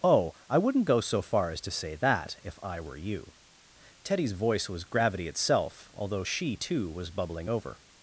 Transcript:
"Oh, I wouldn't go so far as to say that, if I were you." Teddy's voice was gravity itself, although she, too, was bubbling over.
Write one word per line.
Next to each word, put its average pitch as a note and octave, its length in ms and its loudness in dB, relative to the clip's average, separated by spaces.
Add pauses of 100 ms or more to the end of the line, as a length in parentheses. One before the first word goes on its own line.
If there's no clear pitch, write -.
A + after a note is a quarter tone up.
"Oh, A2 300 6 (160)
I C3 80 4
wouldn't B3 280 4
go B2 160 6
so - 200 0
far F#2 300 0
as D#2+ 100 -6
to F#2+ 100 -6
say D#2 240 -6
that, G#2+ 480 0
if F2+ 200 -10
I F2+ 160 -6
were D2 180 -10
you." F#2 360 -6 (720)
Teddy's F3+ 280 0
voice G#2 360 0
was E2+ 160 -8
gravity G2 440 0
itself, - 680 0
although G2+ 300 -2
she, A2+ 360 -2
too, G#2 360 -2
was E2+ 200 -8
bubbling E2+ 400 -4
over. G#2 300 -4 (240)